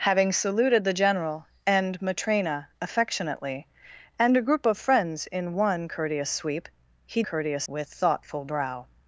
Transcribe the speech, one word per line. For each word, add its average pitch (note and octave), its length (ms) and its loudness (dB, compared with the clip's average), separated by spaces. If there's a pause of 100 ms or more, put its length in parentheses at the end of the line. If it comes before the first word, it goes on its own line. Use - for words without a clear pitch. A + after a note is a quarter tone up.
Having F#3+ 260 4
saluted G#3+ 520 2
the F#3+ 120 0
general F3 500 0 (180)
and F#3+ 380 2
Matrena F#3 680 -2 (140)
affectionately, D3+ 840 -4 (500)
and A#3+ 180 6
a B3+ 60 4
group C#4+ 240 0
of G#3+ 140 4
friends F3 480 0
in F3+ 260 -4
one F3+ 340 0
courteous D3+ 440 -4
sweep, D#3 360 -4 (380)
he - 160 -2
courteous, D3+ 460 -2
with D3 200 -6
thoughtful D3 600 -2
brow. C3 420 -6 (200)